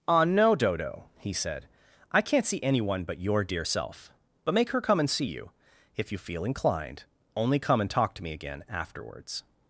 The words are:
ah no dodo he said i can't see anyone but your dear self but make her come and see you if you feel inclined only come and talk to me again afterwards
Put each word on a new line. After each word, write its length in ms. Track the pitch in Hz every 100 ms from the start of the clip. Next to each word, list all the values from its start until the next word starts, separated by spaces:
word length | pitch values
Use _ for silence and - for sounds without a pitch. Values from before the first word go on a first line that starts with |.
| -
ah 160 | 165
no 320 | 165 190 220
dodo 540 | 185 110 82 76 - - _
he 120 | 107
said 360 | 90 85 69 - _ _ _ _
i 120 | 190
can't 240 | - 285 -
see 120 | 196
anyone 400 | 135 131 101 95
but 180 | 90 85
your 220 | 95 104
dear 240 | 98 87
self 480 | 78 95 60 - - _ _ _
but 100 | -
make 140 | 196 240
her 120 | 254
come 180 | - 190
and 100 | 147
see 160 | -
you 260 | 127 64 - _ _ _ _ -
if 160 | 104
you 80 | 101
feel 260 | - 87 107
inclined 600 | 139 151 85 71 69 - _ _
only 240 | - 117 143
come 220 | - 123
and 100 | 101
talk 240 | - 107 -
to 80 |
me 100 | 87
again 280 | 76 71 71 -
afterwards 760 | 92 80 - 55 - - - _ _